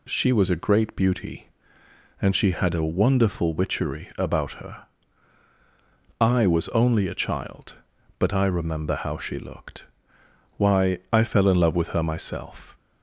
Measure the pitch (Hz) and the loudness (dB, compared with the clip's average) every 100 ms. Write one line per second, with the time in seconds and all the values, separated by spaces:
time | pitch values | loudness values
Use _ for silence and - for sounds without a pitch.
0 | - - 127 117 92 85 - 104 110 - | -6 -2 2 2 2 0 2 2 2 0
1 | 95 92 - 71 - _ _ _ _ - | 0 0 -6 -14 -18 _ _ _ _ -20
2 | _ _ 98 - 101 87 90 85 80 85 | _ _ 0 2 0 0 0 0 -2 0
3 | 120 135 110 - 85 80 95 - 80 73 | 2 4 2 0 -2 0 -2 -2 -4 -6
4 | - - 90 82 69 - - - - _ | -10 -6 -2 -2 -2 -8 -14 -16 -20 _
5 | _ _ _ _ _ _ _ _ _ _ | _ _ _ _ _ _ _ _ _ _
6 | _ _ 113 123 101 82 - 113 123 113 | _ _ 0 4 4 2 2 2 2 2
7 | 95 92 - 73 - - - - _ _ | 0 -4 -4 -4 -6 -14 -20 -20 _ _
8 | _ _ 110 98 98 90 82 78 78 73 | _ _ 0 2 0 0 -2 -4 -2 -4
9 | - 76 - 71 73 - - - - _ | -4 -6 -6 -8 -10 -14 -16 -18 -18 _
10 | _ _ _ _ _ - 101 98 95 92 | _ _ _ _ _ 0 2 4 2 0
11 | _ 110 113 104 98 90 85 85 82 85 | _ 0 2 4 4 4 4 2 0 -2
12 | 82 80 - 71 - - - - _ _ | -2 -4 -6 -8 -10 -16 -20 -20 _ _